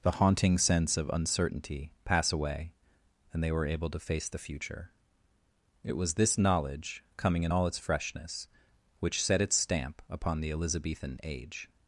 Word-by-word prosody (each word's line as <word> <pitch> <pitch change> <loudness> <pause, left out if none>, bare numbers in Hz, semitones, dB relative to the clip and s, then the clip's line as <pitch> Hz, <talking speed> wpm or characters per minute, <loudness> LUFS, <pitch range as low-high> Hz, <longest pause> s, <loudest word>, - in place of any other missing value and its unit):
The 90 - +4
haunting 95 -1 +5
sense 85 -4 +5
of 80 -2 -2
uncertainty 80 -2 -1
pass - - +4
away, 75 +2 -4 0.6
and 80 - -2
they 80 - 0
were 80 -2 0
able 80 +2 -2
to - - -6
face 80 -2 -3
the - - -8
future. - - -9 0.9
It - - -4
was 85 -2 0
this 110 0 +5
knowledge, 85 -8 +1
coming 85 -1 +1
in 85 +1 0
all 90 0 +3
its - - -3
freshness, - - -4 0.5
which - - 0
set 95 - +4
its 100 0 +4
stamp 75 -4 +1
upon 80 -2 -3
the 75 0 -3
Elizabethan 80 -4 -3
age. 60 - -9
80 Hz, 160 wpm, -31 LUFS, 75-90 Hz, 0.9 s, haunting